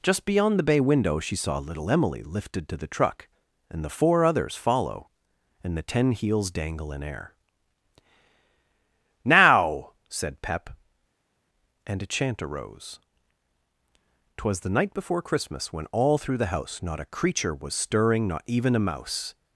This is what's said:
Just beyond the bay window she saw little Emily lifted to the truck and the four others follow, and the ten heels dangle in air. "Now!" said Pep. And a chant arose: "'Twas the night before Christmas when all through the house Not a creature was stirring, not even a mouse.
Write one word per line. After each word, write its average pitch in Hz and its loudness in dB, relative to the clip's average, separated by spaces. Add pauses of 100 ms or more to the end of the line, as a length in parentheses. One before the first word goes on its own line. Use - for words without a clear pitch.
Just 185 0
beyond 202 4
the 175 2
bay 151 4
window 127 4
she - -4
saw 71 -2
little 78 -6
Emily 95 2
lifted 85 -8
to - -6
the 73 -8
truck - -2 (420)
and 80 -6
the 73 -6
four 170 2
others 151 0
follow, 113 -2 (540)
and 85 -2
the 78 -2
ten 123 0
heels 107 -2
dangle 78 -6
in 69 -8
air. 64 -12 (1900)
"Now!" 117 6 (180)
said - -6
Pep. - -4 (1160)
And 98 -4
a 98 -6
chant 127 -2
arose: 69 -10 (1400)
"'Twas 101 -2
the 95 -4
night 151 0
before 175 -4
Christmas - -4
when 78 -6
all 139 2
through 135 -4
the 101 -2
house - -6
Not 80 -4
a 80 -8
creature - -2
was 71 -10
stirring, 113 2
not 85 -4
even 120 2
a 113 2
mouse. 80 -4 (200)